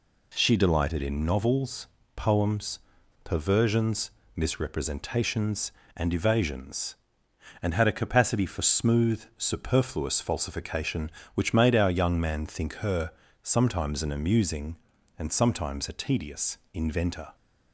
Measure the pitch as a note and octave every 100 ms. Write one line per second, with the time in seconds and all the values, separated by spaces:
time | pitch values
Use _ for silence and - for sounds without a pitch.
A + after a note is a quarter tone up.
0 | _ _ _ - - A2 F#2 D#2 C#2+ D#2
1 | C#2 C#2+ D#2 G2 A2+ C3+ C3+ - - _
2 | _ - A2+ G#2 G#2 G#2 - - _ _
3 | _ _ - E2 D#2+ G2+ A#2 A2 A2 G#2+
4 | - _ _ - D#2 - D2+ D#2+ D2 C#2+
5 | - B2 A2+ A2+ G#2+ G#2 - _ _ -
6 | F2 E2+ A2 A2+ D#2+ C2 C2+ - - -
7 | _ _ _ _ - - F2 E2+ A2 -
8 | A2+ B2 A2+ G2+ F#2+ - - - A#2 A#2
9 | A#2 A2+ - _ - - - C3 B2+ E2
10 | C2+ - - D#2+ - D#2+ - D#2+ D#2 E2+
11 | D#2 - - - - A2+ B2 A#2+ G2 F2+
12 | F2 F2 E2 D#2 D#2 - D#2 - G#2+ F2+
13 | D#2+ _ _ _ - A#2+ B2 F#2+ D2 D2
14 | D2+ C#2+ D#2+ A2+ F2+ D#2 D2+ E2 _ _
15 | - - D#2+ - B2 - D2+ C#2+ - -
16 | - B2+ D2 C#2 - - _ F2+ D#2+ E2
17 | E2+ D#2+ D2+ _ _ _ _